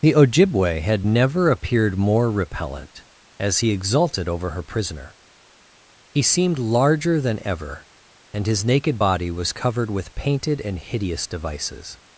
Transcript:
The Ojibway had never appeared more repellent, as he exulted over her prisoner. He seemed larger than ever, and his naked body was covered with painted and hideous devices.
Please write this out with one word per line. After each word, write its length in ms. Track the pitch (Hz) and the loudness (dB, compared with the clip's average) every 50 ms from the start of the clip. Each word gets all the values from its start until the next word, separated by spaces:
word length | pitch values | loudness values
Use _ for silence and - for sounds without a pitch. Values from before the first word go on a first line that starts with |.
The 140 | - 160 - | 6 6 8
Ojibway 640 | 151 147 120 113 160 190 196 156 98 92 87 82 80 | 8 6 8 8 4 4 4 4 2 2 2 0 -2
had 260 | 80 101 110 104 92 | 0 0 0 2 2
never 460 | 104 110 120 127 135 147 185 180 165 | 2 4 4 4 2 2 2 2 2
appeared 480 | 127 - - - 123 117 110 104 92 98 | 2 0 0 0 2 2 2 2 2 2
more 320 | 98 104 107 113 120 117 | 2 4 4 4 2 2
repellent, 760 | 107 101 90 - - - 87 67 67 67 69 - _ - - - _ _ _ _ _ | 0 0 -2 -2 -4 -8 -6 -6 -8 -10 -12 -16 _ -20 -20 -20 _ _ _ _ _
as 220 | - 98 101 98 | -4 -2 -2 0
he 140 | - 117 113 | 0 0 0
exulted 580 | 104 95 92 95 110 143 175 165 - 98 87 87 | 0 0 -2 0 2 2 2 0 0 -4 -4 -4
over 220 | 87 85 90 90 | -4 -4 -4 -6
her 100 | 78 90 | -6 -6
prisoner. 540 | 85 - - 117 101 - 85 71 67 69 - _ _ _ _ _ _ _ _ _ _ _ _ _ _ _ _ _ _ _ | -10 -6 -6 -6 -6 -6 -8 -12 -14 -16 -20 _ _ _ _ _ _ _ _ _ _ _ _ _ _ _ _ _ _ _
He 80 | _ 147 | _ 0
seemed 380 | 127 - - 175 180 180 170 139 | 0 2 2 2 2 2 0 0
larger 600 | 120 110 117 120 131 143 156 151 151 170 165 156 | 0 0 2 4 4 4 2 2 0 0 0 0
than 260 | 131 123 110 107 - | 0 -2 -4 -2 -4
ever, 420 | 104 92 78 78 73 67 - - _ _ _ _ _ _ _ _ _ | -4 -4 -4 -6 -12 -12 -14 -18 _ _ _ _ _ _ _ _ _
and 140 | - 104 101 | -6 -4 -2
his 180 | 110 110 98 | 0 -2 0
naked 380 | 107 117 127 143 - 165 131 101 | 0 2 0 2 0 -2 0 0
body 320 | 104 98 92 87 87 87 | 2 2 2 0 -2 -4
was 220 | 85 87 87 - | -4 -4 -4 -6
covered 400 | - - - 127 117 120 117 110 | -6 -2 -4 -2 -2 -2 -4 -2
with 220 | 101 98 92 - - | -4 -6 -6 -6 -10
painted 440 | - - 139 143 135 - 156 147 139 | -4 -2 -2 -2 -2 -2 -4 -4 -4
and 200 | - 104 95 87 | -4 -6 -6 -8
hideous 480 | - - - 113 101 90 82 76 - - | -8 -6 -6 -4 -4 -4 -4 -6 -6 -8
devices. 680 | - 80 78 78 76 73 - - - - - - - - _ _ _ | -8 -8 -6 -8 -8 -8 -10 -10 -10 -12 -16 -18 -20 -20 _ _ _